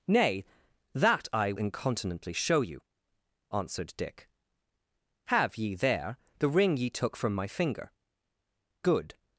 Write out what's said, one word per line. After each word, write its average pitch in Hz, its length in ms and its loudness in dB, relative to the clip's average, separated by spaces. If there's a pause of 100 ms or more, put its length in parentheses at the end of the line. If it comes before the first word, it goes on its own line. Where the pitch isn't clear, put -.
"Nay, 165 360 4 (500)
that 185 380 2
I 104 220 0
incontinently 98 800 -4
show 156 280 0
you," 82 200 -6 (720)
answered 92 440 -4
Dick. - 340 -8 (920)
"Have 185 320 0
ye 104 180 -2
there 101 420 -2 (220)
the 147 100 2
ring 180 260 4
ye 123 140 0
took - 260 -2
from 104 200 -2
my 98 120 -2
finger? - 440 -4 (880)
Good! 98 320 2 (260)